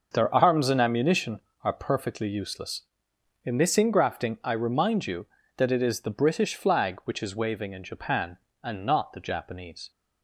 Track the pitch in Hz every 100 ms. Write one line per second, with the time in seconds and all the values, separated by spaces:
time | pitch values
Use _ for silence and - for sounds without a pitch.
0 | _ - 113 127 180 160 131 135 120 120
1 | 139 185 - 107 _ _ 107 - - 139
2 | - - 107 101 95 - - - _ _
3 | _ _ _ _ 135 123 170 - 226 196
4 | 135 - 117 113 - 113 117 123 196 220
5 | - 87 104 _ _ - 127 127 123 110
6 | - 107 147 160 214 - 202 160 98 95
7 | - - 107 101 113 107 101 95 95 -
8 | - 127 85 90 _ _ 127 101 104 147
9 | - - - 87 - 90 87 - - _
10 | _ _